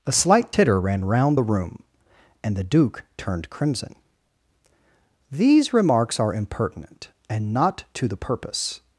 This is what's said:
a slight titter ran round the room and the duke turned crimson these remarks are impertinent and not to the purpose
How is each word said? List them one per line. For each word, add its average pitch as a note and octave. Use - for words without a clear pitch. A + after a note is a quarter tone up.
a C#3
slight G#3+
titter A2+
ran F#2+
round B2+
the C3+
room G2+
and G#2
the F#2+
duke C#3
turned F2+
crimson -
these C4+
remarks C3+
are G#2+
impertinent -
and G#2+
not D#3
to B2
the B2+
purpose -